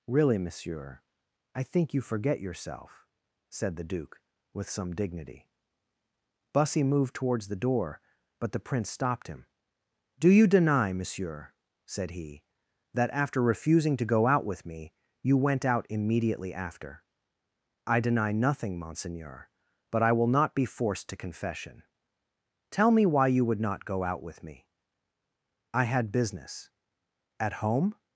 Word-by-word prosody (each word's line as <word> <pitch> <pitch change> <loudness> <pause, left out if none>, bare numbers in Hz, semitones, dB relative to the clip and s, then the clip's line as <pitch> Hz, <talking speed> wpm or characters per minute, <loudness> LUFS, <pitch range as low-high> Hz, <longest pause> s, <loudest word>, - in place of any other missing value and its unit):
"Really, 130 -2 +4
monsieur, 80 -7 -9 0.5
I 130 - -4
think 170 +2 -1
you 140 - +1
forget 115 +5 -2
yourself," 90 -3 -11 0.4
said 95 - -4
the 85 - -9
duke, 85 -3 -9 0.3
with 100 -1 -8
some 90 -4 -5
dignity. 85 -9 -8 1.0
Bussy 150 +1 +3
moved 135 -1 +2
towards 125 -5 -2
the 105 - -6
door, 115 - -2 0.4
but - - -4
the - - -4
prince 115 -8 -4
stopped 125 -2 -3
him. 70 -6 -14 0.7
"Do 170 - +7
you 215 +3 +10
deny, 150 - +5
monsieur," 90 -5 -7 0.3
said 95 -4 -6
he, 75 -4 -12 0.5
"that 120 -1 +1
after 140 -2 0
refusing 155 +6 +3
to 120 -1 -1
go 110 0 +5
out 140 +3 +4
with 100 -4 -7
me, 80 -1 -13 0.3
you 135 +2 +4
went 135 0 +1
out 120 -4 +1
immediately 110 -3 -1
after?" 85 -6 -10 0.8
"I 115 0 +3
deny 120 -3 +1
nothing, 115 -4 -1
monseigneur, 80 -4 -10 0.4
but 115 - +1
I 115 0 +5
will 115 0 +3
not 145 +5 +3
be 135 - +2
forced 105 -5 -4
to 95 - -10
confession." 85 -5 -9 0.9
"Tell 210 +3 +5
me 220 -2 +6
why 140 -7 +5
you 125 -1 +4
would 115 -2 0
not 105 -3 -3
go 95 -2 -3
out 90 -1 -4
with 85 -2 -14
me." 75 -6 -17 1.1
"I 130 - +4
had 120 -3 0
business." 120 -3 -4 0.7
"At - - -3
home?" 130 - +1
115 Hz, 145 wpm, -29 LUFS, 90-130 Hz, 1.1 s, you